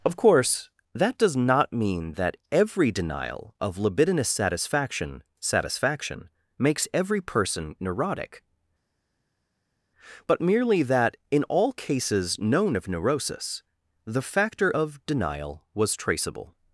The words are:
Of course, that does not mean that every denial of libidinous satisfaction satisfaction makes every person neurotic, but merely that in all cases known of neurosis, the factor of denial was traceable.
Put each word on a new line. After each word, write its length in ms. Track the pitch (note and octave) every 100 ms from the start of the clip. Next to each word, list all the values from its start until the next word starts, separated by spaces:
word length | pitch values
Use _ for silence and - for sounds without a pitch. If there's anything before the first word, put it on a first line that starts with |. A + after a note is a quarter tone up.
Of 120 | -
course, 560 | F3 A3+ D#3 B2 - - _ _
that 220 | - G3+ -
does 200 | G#3+ C3
not 340 | B2+ C3 -
mean 420 | A#2+ G#2 F2 E2
that 240 | D#2 F2+ - _
every 400 | D#3+ G#3+ G3+ C3+
denial 600 | G2 E2 C#2 B1+ - - _
of 160 | G2+ F2+
libidinous 520 | G#2 F#2 E3 E3+ A#2
satisfaction 960 | - F#2+ F2 - D3 C3+ - D2+ C2 _ _
satisfaction 920 | - G2 - - B2+ D3 - - F#2 _ _ -
makes 300 | C3+ D3+ -
every 280 | D#3 F#3 G#3+
person 540 | - A#2 F#2+ F2+ D#2 -
neurotic, 640 | F#2 F2+ F3+ - - - _ _ _ _ _ _ _ _ _ _ _ _ _ _ _ _ - - -
but 140 | -
merely 420 | F3 A3 B3 G3
that 340 | B2+ C3 A#2 - _
in 120 | D3
all 280 | - D#3+ A#3+
cases 640 | - - C3+ - G#2 F2 -
known 360 | G#2+ D3 G#3
of 120 | G2+ F#2+
neurosis, 760 | F2 G2+ D3+ - - - - _ _ _ _
the 160 | - A#2+
factor 500 | - G3 G#3+ - F#3
of 360 | D#3 D#3 C#3+ -
denial 580 | D3 E2 D2 D2 D2+ _
was 240 | G#2 G#2+ -
traceable. 580 | - E2 - - - _ _